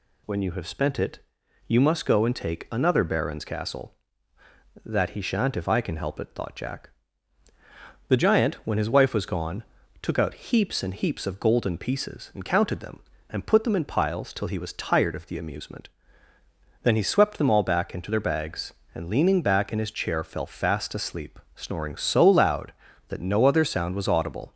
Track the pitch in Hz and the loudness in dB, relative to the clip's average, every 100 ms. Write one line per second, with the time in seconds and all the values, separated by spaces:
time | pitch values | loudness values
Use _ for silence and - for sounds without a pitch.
0 | _ _ - 101 95 87 80 - 143 139 | _ _ -6 -2 -2 -4 -8 -2 -2 0
1 | 92 - _ _ _ _ - 117 143 165 | -4 -4 _ _ _ _ 0 4 4 2
2 | - 107 117 123 82 82 - 113 160 151 | 2 2 2 -2 -4 -4 -6 0 2 2
3 | 85 82 78 76 - 78 80 64 - _ | 2 0 -2 -6 -8 -8 -8 -10 -14 _
4 | _ _ _ _ - _ _ - - 107 | _ _ _ _ -20 _ _ -18 -2 0
5 | 92 104 - 98 131 95 92 113 - 78 | 0 -2 -4 0 0 0 0 0 0 -4
6 | 76 - - - - - - - - _ | -4 -6 -10 -8 -10 -8 -10 -10 -16 _
7 | _ _ _ _ _ _ - - - - | _ _ _ _ _ _ -20 -20 -20 -20
8 | _ 123 180 208 123 - - 107 107 135 | _ 2 4 4 2 -2 -2 0 4 4
9 | 131 110 - 90 80 95 - _ _ - | 4 0 -2 -4 -4 -6 -12 _ _ -8
10 | - 139 101 - - 233 202 - 92 92 | -2 0 -2 -4 0 2 2 -2 -6 -2
11 | 180 - - 92 113 120 101 85 - 135 | -2 -2 -6 0 2 2 0 -4 -4 -4
12 | - - - 87 - 196 220 92 92 - | -6 -12 -14 -12 0 2 2 -2 -8 -16
13 | - - _ 98 - 220 220 196 147 - | -20 -20 _ -8 4 4 4 -2 0 0
14 | 78 87 117 - 104 92 87 - - 170 | 0 -2 -8 -6 -4 -4 -6 -10 0 2
15 | 92 85 - - 80 71 - - - _ | 2 -2 -8 -8 -6 -10 -12 -16 -18 _
16 | _ - _ _ _ _ _ _ 120 110 | _ -20 _ _ _ _ _ _ 2 2
17 | 98 - 208 - 143 107 98 87 87 92 | 2 4 4 4 4 4 2 0 -2 -8
18 | 95 107 101 78 78 - - - _ - | -4 -2 0 -2 -4 -8 -12 -16 _ -10
19 | 85 113 180 190 123 98 101 107 110 - | -2 2 4 2 4 2 2 -2 -4 -4
20 | - 82 80 78 69 - 90 104 - - | -2 -2 -2 -6 -6 -2 0 0 -2 -6
21 | - 85 73 - _ - - 87 78 73 | -6 -8 -10 -14 _ -16 -6 -4 -4 -4
22 | - 120 180 175 92 73 80 - - - | 0 6 6 6 4 0 -6 -18 -20 -20
23 | _ - 92 104 131 156 156 95 87 95 | _ -6 0 4 4 4 0 -2 -2 -2
24 | 101 85 80 65 - | 0 0 0 -6 -12